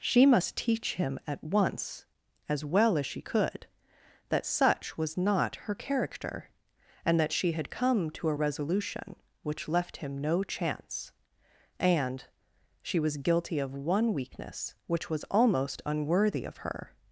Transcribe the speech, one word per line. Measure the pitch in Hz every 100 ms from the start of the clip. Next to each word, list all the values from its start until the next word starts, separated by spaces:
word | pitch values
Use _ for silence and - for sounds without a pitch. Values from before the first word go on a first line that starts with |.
She | - 247
must | 277 220 -
teach | - - 226 -
him | - 139 135 -
at | 143
once, | 151 202 180 - - - _ _ _ _ -
as | 147
well | 147 180 226 160
as |
she | 139 139
could, | - 220 165 - - _ _ _ - _ _
that | 156 -
such | - 262 - - -
was | 156
not | - 190 190 113 - -
her |
character, | 208 - 277 185 - - - - _ _ _ _ -
and | - 165
that | 156
she | - 175
had | 160 147
come | - 254 240 160
to | - 160
a |
resolution | 147 147 147 147 196 - - - - _ _
which | 151 151 -
left | 170 175 -
him | 143 139
no | 147 175
chance. | 196 - 165 - _ - - _ _ _ _ _ _ _
And | 180 165 127 135 - _ _ _ _ _
she | - 165
was | 151 147
guilty | 139 170 - 151
of | 135
one | 139 143 202 233
weakness | 170 127 - - - - - -
which | 165 -
was | 156 -
almost | 208 247 143 139 -
unworthy | - 151 147 180 214 147
of | - -
her. | - - - _ _